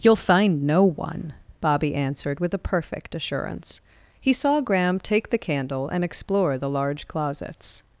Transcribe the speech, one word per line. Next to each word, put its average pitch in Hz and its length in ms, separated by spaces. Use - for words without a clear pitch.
"You'll 226 140
find 185 480
no 151 200
one," 165 500
Bobby 147 320
answered 143 460
with 175 140
a 196 40
perfect - 560
assurance. - 680
He 262 140
saw 294 280
Graham 185 380
take - 300
the - 80
candle 135 500
and 175 160
explore 175 540
the 139 120
large 139 380
closets. - 760